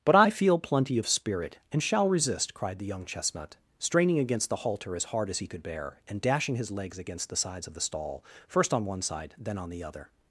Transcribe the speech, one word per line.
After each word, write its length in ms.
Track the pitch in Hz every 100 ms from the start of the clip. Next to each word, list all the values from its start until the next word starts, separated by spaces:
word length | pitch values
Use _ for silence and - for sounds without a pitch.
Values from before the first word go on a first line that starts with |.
"But 120 | -
I 160 | 190 208
feel 260 | - 196 170
plenty 400 | - 139 131 120
of 100 | 104
spirit, 520 | - - 95 82 - _
and 120 | 151
shall 260 | - 214 196
resist," 460 | 180 135 92 -
cried 240 | - 98 95
the 80 | 101
young 180 | 95
chestnut, 520 | 90 - - 82 76 - _ _
straining 400 | - 170 180 160
against 320 | 123 117 -
the 140 | 104
halter 320 | 120 104 98
as 180 | 87 -
hard 160 | 113 101
as 100 | 90
he 80 | 92
could 140 | 87
bear, 400 | 87 80 71 - -
and 120 | 101
dashing 360 | 123 147 143
his 160 | 120 107
legs 260 | 101 95 92
against 320 | 87 87 -
the 60 |
sides 320 | 90 92 92 82
of 80 |
the 60 | 80
stall, 420 | - 78 76 67 - - -
first 260 | 180 175
on 100 | 127
one 200 | 98 95
side, 320 | - 80 78 -
then 220 | 110 101
on 100 | 87
the 140 | 87
other. 260 | 80 73 71 _ _